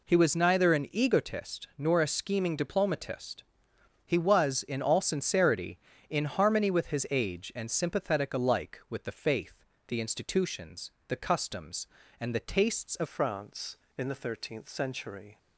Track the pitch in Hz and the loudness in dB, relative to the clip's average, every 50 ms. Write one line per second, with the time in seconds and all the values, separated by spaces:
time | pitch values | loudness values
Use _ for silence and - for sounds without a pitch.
0 | _ - 175 170 170 151 - 170 170 175 185 190 185 175 160 147 143 - - 208 | _ 4 4 6 6 4 4 4 4 4 4 6 6 6 6 4 2 -2 0 0
1 | 247 254 220 160 - - - 92 - - - - - _ _ - 139 160 170 170 | 2 4 4 2 2 0 -8 -8 -8 -10 -14 -14 -14 _ _ -4 0 2 2 2
2 | 156 143 - - - - 196 196 185 175 160 139 143 - - 196 202 202 170 - | 2 0 -2 -6 -2 -2 -2 0 0 0 0 -2 -4 -2 0 0 2 2 0 -4
3 | - - - - - - - - _ _ _ _ _ _ _ _ _ _ _ _ | -6 -10 -10 -10 -10 -16 -16 -16 _ _ _ _ _ _ _ _ _ _ _ _
4 | _ _ 170 175 165 185 208 185 156 139 131 - - - 139 135 131 131 156 190 | _ _ 0 2 4 6 6 6 6 2 0 -4 -4 -4 -6 -2 2 4 4 4
5 | - - 165 143 - - - 190 185 156 117 85 87 92 92 _ _ - - - | 4 0 -4 -2 -2 0 4 4 6 4 4 2 -2 -8 -10 _ _ -20 -20 -20
6 | _ _ 160 147 151 143 - - 196 214 220 214 208 202 180 170 - - 156 139 | _ _ -2 -2 -2 0 2 2 4 4 4 4 2 2 2 0 0 0 -2 -4
7 | - - 139 135 117 95 87 87 - - - 120 113 113 - - 175 170 - 196 | -2 0 0 0 0 0 -4 -8 -10 -10 -8 -8 -6 -4 -2 -2 -2 0 -2 -4
8 | _ - 160 147 139 - - 127 123 127 120 95 78 - - - - _ 117 104 | _ 0 0 0 0 -2 -2 0 2 2 2 2 0 -8 -14 -20 -12 _ -8 -6
9 | _ - - - - 156 139 107 80 - - _ _ _ _ _ _ - 127 113 | _ -8 -10 -2 0 0 0 0 -2 -8 -18 _ _ _ _ _ _ -6 -4 -4
10 | 110 110 - - 107 - - - 185 - - - 87 80 92 - - - _ _ | -4 -4 -6 -6 -6 0 0 0 0 0 -4 -10 -12 -14 -14 -16 -16 -16 _ _
11 | _ - 127 - - - 175 - - - - 92 78 78 87 - - _ _ - | _ -8 -8 -6 0 -2 -2 -2 0 -8 -8 -10 -10 -10 -12 -12 -12 _ _ -20
12 | - - _ _ 117 120 117 110 _ - - 196 208 233 - - - - - - | -20 -20 _ _ -6 -4 -4 -4 _ -2 0 0 0 2 -2 -6 -8 -10 -6 -8
13 | 170 - - - 147 123 104 98 104 104 - - - - - _ _ _ _ - | -8 -8 -2 -2 -2 -2 -2 -6 -10 -14 -14 -12 -12 -12 -14 _ _ _ _ -6
14 | 131 135 135 - - 123 113 - - - 113 113 - - - - 139 131 127 - | -6 -6 -6 -6 -6 -8 -6 -6 -10 -12 -12 -12 -12 -12 -6 -6 -6 -4 -6 -8
15 | - - 98 98 101 104 101 _ _ _ _ | -10 -10 -12 -12 -16 -18 -20 _ _ _ _